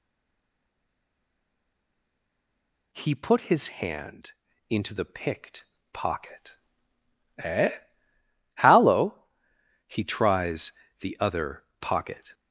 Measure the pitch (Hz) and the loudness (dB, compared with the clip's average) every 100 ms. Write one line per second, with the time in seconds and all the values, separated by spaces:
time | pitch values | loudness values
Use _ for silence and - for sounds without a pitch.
0 | _ _ _ _ _ _ _ _ _ _ | _ _ _ _ _ _ _ _ _ _
1 | _ _ _ _ _ _ _ _ _ _ | _ _ _ _ _ _ _ _ _ _
2 | _ _ _ _ _ _ _ _ _ - | _ _ _ _ _ _ _ _ _ -8
3 | 156 143 - 233 - 156 - - 90 76 | -4 -4 0 0 2 0 0 -2 -8 -8
4 | 71 - - _ _ _ _ 110 98 98 | -12 -18 -20 _ _ _ _ -4 -4 -8
5 | 87 - - 110 - - - _ _ - | -10 -6 -8 -8 -12 -14 -14 _ _ -8
6 | 87 - - - - - _ _ _ _ | -6 -6 -10 -20 -20 -20 _ _ _ _
7 | _ _ _ - 85 92 170 - _ _ | _ _ _ -12 -6 -2 -2 -4 _ _
8 | _ _ _ _ _ - 131 202 160 95 | _ _ _ _ _ 4 8 8 8 4
9 | 180 - _ _ _ _ _ _ _ - | 0 -4 _ _ _ _ _ _ _ -8
10 | - - 110 95 87 82 - - _ _ | -6 2 2 2 0 -4 -6 -8 _ _
11 | 95 - 104 87 73 69 _ _ - 87 | -10 -2 -2 -2 -6 -8 _ _ -4 -4
12 | - - - - _ | -4 -14 -16 -20 _